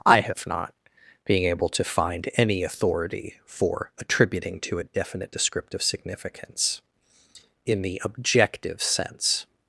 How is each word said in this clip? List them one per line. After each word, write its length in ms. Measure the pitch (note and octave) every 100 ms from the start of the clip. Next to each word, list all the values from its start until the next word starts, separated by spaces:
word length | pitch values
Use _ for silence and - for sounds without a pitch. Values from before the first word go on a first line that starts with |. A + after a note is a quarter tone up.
I 160 | - A2
have 240 | - F#2 -
not 240 | E2+ - _ _ _ - _
being 200 | - F#2+
able 240 | F2+ E2+ E2+
to 140 | -
find 460 | F2+ - E2+ E2+ - -
any 260 | A2+ F#2+
authority 720 | F2+ - G2 E2+ E2+ G2+ - -
for 460 | _ - F2+ - - -
attributing 600 | - - G#2+ F#2 F#2 F2
to 180 | - E2+
it 160 | -
definite 380 | G#2 - F#2 -
descriptive 500 | - - - - -
significance 1000 | - - F2+ F2+ - - - - - - _ _ _ _ _ - _ _ -
in 160 | G#2
the 200 | F#2+ F2+
objective 800 | - A2+ B2 B2+ G#2 - F2 E2
sense. 640 | - - - - - - - _